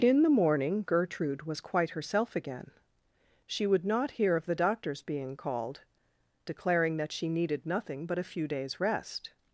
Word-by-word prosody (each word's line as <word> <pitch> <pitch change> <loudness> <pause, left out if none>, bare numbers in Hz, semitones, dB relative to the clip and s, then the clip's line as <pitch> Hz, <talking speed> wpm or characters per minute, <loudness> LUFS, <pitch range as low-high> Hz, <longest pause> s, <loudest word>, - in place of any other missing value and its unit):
In 255 +5 +8
the 325 - +6
morning 170 - +4
Gertrude 170 -6 0
was 155 0 -5
quite 175 -2 +1
herself 180 +8 -1
again. - - -6 0.7
She 210 - -1
would 190 -2 +3
not 235 +7 +1
hear 200 -7 +3
of 165 -1 +1
the 170 - 0
doctor's 175 -5 0
being 135 -3 -5
called, 120 -5 -5 0.6
declaring 165 -3 +1
that 155 0 -3
she 170 - -3
needed 165 -2 -1
nothing 165 - -3
but 175 0 -3
a 180 - 0
few 165 -4 -4
days' 135 -3 -4
rest. - - -2
170 Hz, 170 wpm, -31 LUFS, 150-195 Hz, 0.7 s, In